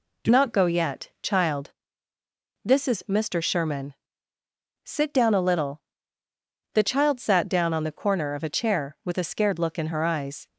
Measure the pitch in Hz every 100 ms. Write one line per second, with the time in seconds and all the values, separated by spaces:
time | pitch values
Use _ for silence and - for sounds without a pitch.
0 | _ _ - 247 277 202 180 170 160 -
1 | - _ - 190 170 143 147 _ _ _
2 | _ _ _ _ _ _ 196 269 - 220
3 | - 202 220 170 - 180 160 139 139 -
4 | _ _ _ _ _ _ _ _ - -
5 | 294 262 233 202 180 175 139 147 _ _
6 | _ _ _ _ _ _ _ 214 208 262
7 | 294 262 - 185 165 180 170 165 156 -
8 | 208 190 147 147 156 - 226 185 143 -
9 | - 175 170 - 208 165 165 - 156 160
10 | 165 160 139 - -